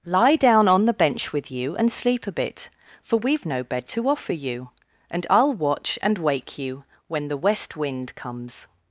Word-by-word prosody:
"Lie 225 Hz, -, +5 dB
down 230 Hz, -8 st, +6 dB
on 185 Hz, +3 st, +6 dB
the 235 Hz, -, +4 dB
bench 145 Hz, -, +1 dB
with 145 Hz, -2 st, -4 dB
you 130 Hz, +5 st, -4 dB
and 230 Hz, +2 st, +2 dB
sleep 245 Hz, +1 st, +1 dB
a 200 Hz, -, -4 dB
bit, -, -, -4 dB, 0.3 s
for 230 Hz, -, +1 dB
we've 260 Hz, +3 st, -1 dB
no 130 Hz, -5 st, -2 dB
bed 125 Hz, 0 st, -5 dB
to 230 Hz, +3 st, -2 dB
offer 290 Hz, +1 st, -1 dB
you, 125 Hz, -5 st, -6 dB, 0.4 s
and 175 Hz, 0 st, -3 dB
I'll 280 Hz, +3 st, +5 dB
watch 145 Hz, -, -1 dB
and 210 Hz, +1 st, +1 dB
wake 145 Hz, -6 st, -2 dB
you 135 Hz, 0 st, -7 dB, 0.2 s
when 150 Hz, -2 st, -4 dB
the 145 Hz, 0 st, -3 dB
West 205 Hz, +3 st, 0 dB
Wind 130 Hz, -4 st, -5 dB
comes." 120 Hz, 0 st, -8 dB
160 Hz, 195 wpm, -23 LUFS, -, 0.4 s, down